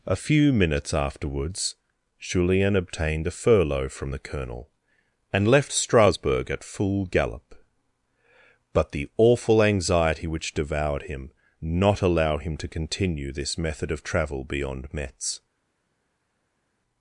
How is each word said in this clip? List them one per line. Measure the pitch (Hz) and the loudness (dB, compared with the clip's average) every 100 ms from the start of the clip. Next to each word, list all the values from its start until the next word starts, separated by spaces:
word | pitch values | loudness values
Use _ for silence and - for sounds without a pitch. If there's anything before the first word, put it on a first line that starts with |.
| - | -4
A | |
few | 95 - 151 147 | -4 2 4 4
minutes | 120 85 71 - | 4 2 2 -2
afterwards, | 78 71 - 71 69 73 - - - _ _ _ _ | -2 -2 -4 -8 -6 -6 -6 -8 -8 _ _ _ _
Julien | - 92 87 95 98 | -4 0 2 2 2
obtained | 101 90 - 78 78 80 | 0 -2 -4 -2 -2 -4
a | |
furlough | - 120 107 76 67 67 | -2 4 4 4 0 -4
from | - 69 | -6 -8
the | 67 | -8
colonel, | - 73 62 60 - _ _ _ _ _ _ | -8 -8 -8 -10 -16 _ _ _ _ _ _
and | 98 101 | 0 4
left | 139 - | 4 2
Strasbourg | - - 123 101 82 78 64 65 | -6 2 6 6 4 -2 -2 -2
at | 71 | -8
full | - - 98 98 95 | -8 -4 -2 -2 0
gallop: | 87 65 55 _ - _ _ _ _ _ _ _ _ _ _ _ | 0 0 -6 _ -20 _ _ _ _ _ _ _ _ _ _ _
But | 85 80 | -2 -2
the | 73 71 - | -4 -6 4
awful | 113 120 - 110 | 4 6 4 4
anxiety | 107 101 85 87 80 76 85 | 6 2 2 2 2 0 -4
which | 80 - | -6 -4
devoured | - 73 76 76 71 | -4 -2 -2 -2 -4
him | - 69 67 _ _ _ | -6 -10 -12 _ _ _
not | 80 85 98 101 | -4 2 4 4
allow | 92 82 78 76 | 2 2 2 0
him | 78 76 | -4 -8
to | - | -8
continue | 85 78 - 95 78 69 | -8 -8 -2 -2 -2 -6
this | 69 69 - | -6 -6 -4
method | 82 76 82 | -4 -4 -6
of | 78 | -6
travel | - 90 73 69 | -4 -2 -2 -6
beyond | 69 71 67 65 67 | -6 -6 -6 -8 -8
Metz. | 78 67 _ - - _ _ _ _ _ _ _ _ _ _ _ _ _ _ _ _ | -8 -10 _ -10 -10 _ _ _ _ _ _ _ _ _ _ _ _ _ _ _ _